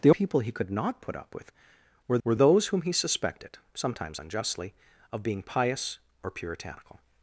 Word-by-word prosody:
The 145 - +10
people 185 -4 +5
he 120 +1 -5
could 95 - -4
not 105 +2 -2
put - - -8
up - - -14
with - - -13 0.6
were 125 - +4
were 115 -1 +3
those 160 - +7
whom 195 -4 0
he 180 - -2
suspected 175 - 0 0.2
(sometimes 80 -1 -5
unjustly) 80 +2 -4 0.4
of 115 -2 -6
being 105 -4 -3
pious 125 +5 -1 0.2
or - - -5
puritanical. 85 -1 -11
120 Hz, 175 wpm, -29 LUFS, 100-160 Hz, 0.6 s, The